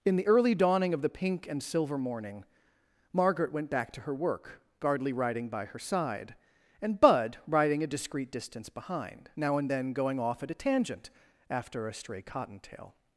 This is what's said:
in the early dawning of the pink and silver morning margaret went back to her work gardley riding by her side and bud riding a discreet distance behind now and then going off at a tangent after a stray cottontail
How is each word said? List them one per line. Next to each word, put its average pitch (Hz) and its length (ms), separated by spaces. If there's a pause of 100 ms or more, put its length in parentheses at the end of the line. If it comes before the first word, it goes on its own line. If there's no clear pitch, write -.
in 190 120
the 185 100
early 233 300
dawning 180 400
of 143 80
the 151 60
pink 185 380
and 143 140
silver 147 360
morning 110 460 (680)
margaret 175 380
went 151 180
back 127 240
to 131 80
her 143 140
work 135 480 (160)
gardley 139 340
riding 120 340
by 107 180
her 104 120
side 139 560 (480)
and 208 180
bud 120 460
riding 151 380
a 156 40
discreet 135 440
distance 113 380
behind - 640
now 143 240
and 143 100
then 131 240
going 135 280
off 120 240
at 135 80
a - 20
tangent 254 560 (400)
after 123 380
a 107 60
stray 95 280
cottontail 101 720 (220)